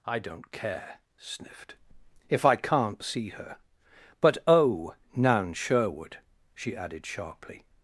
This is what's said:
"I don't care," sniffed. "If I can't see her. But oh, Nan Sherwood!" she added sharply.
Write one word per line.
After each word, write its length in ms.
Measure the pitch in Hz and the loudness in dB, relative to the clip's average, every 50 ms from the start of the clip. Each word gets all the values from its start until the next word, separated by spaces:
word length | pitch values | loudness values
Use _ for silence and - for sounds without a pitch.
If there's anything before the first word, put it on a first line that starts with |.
| _ | _
"I 120 | 107 117 | -4 -4
don't 340 | 117 98 92 82 87 - _ | -4 -6 -8 -12 -14 -14 _
care," 480 | - - - 110 90 71 - - - - _ _ _ | -14 -8 -8 -6 -6 -8 -10 -14 -18 -20 _ _ _
sniffed. 580 | _ - - - - - - - - - - - _ _ _ - - - - _ - _ _ | _ -14 -14 -14 -14 -14 -18 -18 -20 -20 -20 -20 _ _ _ -20 -20 -20 -20 _ -20 _ _
"If 160 | 151 131 - | -2 4 6
I 100 | 139 123 | 4 4
can't 480 | - - - 160 143 117 104 101 _ - | 4 0 0 2 2 2 0 -4 _ -10
see 260 | - - 123 110 98 | -8 -8 -8 -8 -8
her. 280 | - - - - - - _ _ _ _ _ _ - - - - _ _ | -12 -14 -14 -14 -16 -18 _ _ _ _ _ _ -20 -20 -20 -20 _ _
But 160 | - 160 135 - _ | 4 4 4 4 _
oh, 460 | - 165 170 151 131 104 82 82 85 - _ _ _ _ | 6 6 8 8 4 2 -2 -8 -12 -14 _ _ _ _
Nan 380 | 131 123 131 120 104 95 90 | 2 4 4 4 4 2 -2
Sherwood!" 680 | 82 - - - 135 120 113 101 76 76 80 - - - _ _ _ _ _ _ _ | -6 -8 -2 2 2 2 2 0 -4 -8 -14 -16 -18 -20 _ _ _ _ _ _ _
she 200 | - - 120 98 | -10 -8 -8 -8
added 320 | 101 90 82 80 80 - | -6 -8 -8 -10 -10 -12
sharply. 600 | - - - 87 80 - _ - - - - _ _ _ _ | -12 -10 -10 -10 -10 -12 _ -18 -20 -20 -20 _ _ _ _